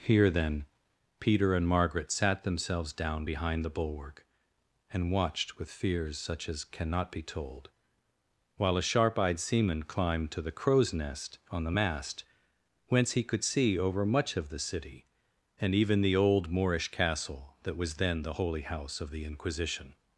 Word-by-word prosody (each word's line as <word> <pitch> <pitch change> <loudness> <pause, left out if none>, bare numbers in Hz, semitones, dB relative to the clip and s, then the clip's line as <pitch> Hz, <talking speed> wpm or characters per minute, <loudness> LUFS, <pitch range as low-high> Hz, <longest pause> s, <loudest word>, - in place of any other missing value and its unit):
Here, 105 -4 +7
then, 80 -4 -1 0.5
Peter 100 -3 +4
and 90 -1 +2
Margaret 85 -3 +2
sat 95 -2 +2
themselves 85 -3 -2
down 80 0 -4
behind 80 0 -2
the - - -3
bulwark, 75 -2 -7 0.7
and 90 -1 -1
watched 95 -4 0
with - - -8
fears 80 -5 -2
such 85 +3 -5
as 80 -2 -4
cannot 85 +2 -4
be - - -7
told, 80 - -10 0.9
while 95 -3 +2
a 90 -2 +1
sharp 115 -1 +4
eyed 90 -3 +2
seaman 90 -6 +2
climbed 80 -2 -1
to - - -5
the 80 +1 -6
crow's 135 +1 +4
nest 75 -3 -6
on 85 - -3
the 85 +4 0
mast, 95 -9 -1 0.6
whence 125 -1 +4
he 125 - +2
could 110 -1 -3
see 115 -10 +3
over 95 +2 +1
much 140 +3 +2
of 80 -5 -3
the - - -8
city, - - -6 0.5
and 95 -2 +1
even 105 0 +4
the 95 -1 +4
old 100 -3 +5
Moorish 90 -2 +1
castle 70 -1 -2
that - - -5
was 85 -3 -3
then 85 -1 0
the 80 0 -6
Holy 80 -1 -2
House 75 -2 -6
of 80 -4 -8
the 80 -1 -7
Inquisition. 75 -2 -5
85 Hz, 170 wpm, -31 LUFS, 80-95 Hz, 0.9 s, Here